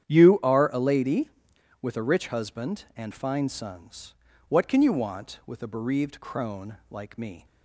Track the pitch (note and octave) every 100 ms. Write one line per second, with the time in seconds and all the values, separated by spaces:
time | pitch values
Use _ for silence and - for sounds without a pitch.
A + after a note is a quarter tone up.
0 | _ D#3 E3+ G3+ C3 C3+ D3 B2+ C3 C#3
1 | B2+ F#3 D#4 _ _ _ _ _ B2+ A#2
2 | A2+ F3+ - A#2+ G#2+ - C3 G3+ - -
3 | A2 - C3 C#3 C3+ - G#2+ F2+ F2 -
4 | - _ _ _ _ D#3 - C4+ C#4+ D#3
5 | G#2+ F#2+ A2 - - A#2+ A2+ A2+ A#2 C#3
6 | C#3+ - - C#3+ A2+ G2 G2 A2 _ G#2
7 | G#2 - A2+ E2+ _ _